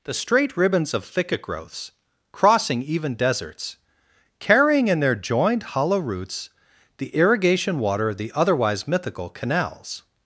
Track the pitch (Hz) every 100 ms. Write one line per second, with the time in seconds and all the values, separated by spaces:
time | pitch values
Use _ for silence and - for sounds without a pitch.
0 | - 131 - 247 285 - 190 185 147 110
1 | - - 175 139 - 80 - - - _
2 | _ _ _ - 196 226 - 123 139 160
3 | 151 113 127 127 78 - - - _ _
4 | _ _ _ _ - 226 294 294 233 165
5 | 139 110 - 117 180 233 - 135 151 196
6 | 143 92 95 - - _ _ _ _ -
7 | 131 151 180 233 180 185 - 160 104 101
8 | 110 101 107 147 180 156 110 104 - 180
9 | 117 95 87 - 120 165 110 - - -
10 | _ _